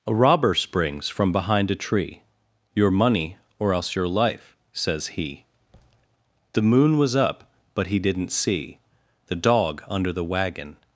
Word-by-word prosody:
A - - 0
robber - - +5
springs 75 -5 -1
from 100 -3 0
behind 100 +1 +1
a 100 - 0
tree; - - -3 0.5
"Your 105 -1 +4
money 95 -3 +2 0.2
or 100 -2 +1
else 90 -1 -2
your 90 -1 0
life," 105 +5 -1 0.2
says 75 - -2
he; 70 - -8 1.1
The - - +1
moon 135 +8 +5
was 140 -3 +2
up, 135 - 0 0.2
but - - -1
he 100 +1 0
didn't 95 -2 -2
see - - -2 0.5
The 90 - -4
dog 85 -4 +2
under 95 -2 -2
the 90 0 -4
wagon. 90 -4 -4
95 Hz, 155 wpm, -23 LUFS, 90-110 Hz, 1.1 s, robber